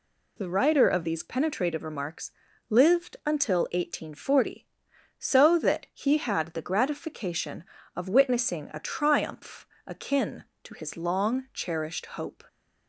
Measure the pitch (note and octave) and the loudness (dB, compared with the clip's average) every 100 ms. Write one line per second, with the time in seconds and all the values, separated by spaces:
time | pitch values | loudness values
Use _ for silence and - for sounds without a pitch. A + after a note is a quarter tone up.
0 | _ _ _ _ F#3 F3+ C4+ D#4 A3 F3+ | _ _ _ _ -4 2 2 4 4 2
1 | E3 D#3+ - B3+ D#4 - F3+ D#3 D#3 D3 | -2 -6 -4 -2 -2 0 -2 -2 -6 -6
2 | C#3+ - - _ _ _ _ A3 D#4 F4 | -6 -8 -16 _ _ _ _ 6 6 4
3 | - - - D4+ - F3+ - F3+ F3 - | 0 -6 -2 -2 0 0 2 -2 -4 -8
4 | D#3 D3+ - C#4 G#3+ - _ _ _ _ | -10 -10 2 2 2 -6 _ _ _ _
5 | _ _ - C4 D4+ E4+ A3 - - - | _ _ 2 6 6 6 2 0 -6 -4
6 | C#4 D4 B3+ F#3 D#3+ E3+ E3+ F#3+ C4+ C#4+ | 2 2 2 -2 -2 -6 -2 0 0 -2
7 | D4+ - F#3 E3 D3+ A#2 - - - - | -8 -6 -4 -4 -6 -10 -12 -20 -10 -8
8 | F3+ A3 C4+ A#3+ - E3 - D#3 - - | 2 4 4 0 -2 -6 -8 -10 -10 -2
9 | D4 C4+ D#3 - - - - _ - - | 0 2 0 -8 -18 -20 -20 _ -14 -12
10 | - C#4 F#3 - - _ - - D#3 E3 | -2 0 0 -6 -16 _ -20 -12 -10 -4
11 | E3+ F#3 G#3 B3+ C4 - - D#3+ D#3 - | -2 0 0 -2 -6 -10 -4 -4 -4 -8
12 | - - D#3+ _ - _ _ _ | -10 -8 -8 _ -20 _ _ _